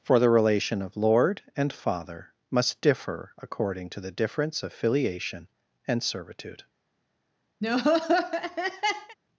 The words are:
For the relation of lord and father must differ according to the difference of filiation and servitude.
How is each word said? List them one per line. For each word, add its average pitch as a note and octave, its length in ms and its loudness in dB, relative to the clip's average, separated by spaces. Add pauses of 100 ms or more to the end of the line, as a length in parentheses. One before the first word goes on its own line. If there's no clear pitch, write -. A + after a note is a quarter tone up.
For - 160 4
the A#2+ 140 6
relation G#2+ 500 2
of F#2+ 160 -8
lord A#2 460 4 (120)
and C#3+ 160 0
father E2+ 640 -6 (160)
must B2 320 0
differ F#2 560 0
according F#2 540 -6
to - 100 -12
the F#2 100 -10
difference C3 540 -2
of F#2 80 -8
filiation G2+ 760 -2 (380)
and A#2+ 160 0
servitude. F#2 640 -10 (2750)